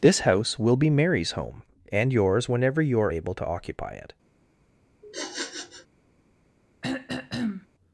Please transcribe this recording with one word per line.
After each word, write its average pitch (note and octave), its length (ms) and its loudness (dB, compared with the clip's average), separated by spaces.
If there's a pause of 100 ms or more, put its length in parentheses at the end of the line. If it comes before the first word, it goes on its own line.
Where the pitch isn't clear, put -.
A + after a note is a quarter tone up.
This E3+ 200 6
house G#2 360 2
will A#2 200 4
be D3+ 120 4
Mary's C#3+ 440 2
home, C2+ 280 -8 (300)
and A2+ 200 2
yours G#2 380 2
whenever C3 320 0
you C3 200 2
are F#2+ 120 0
able E2 240 -4
to - 100 -6
occupy - 460 -6
it. G1+ 220 -16 (3750)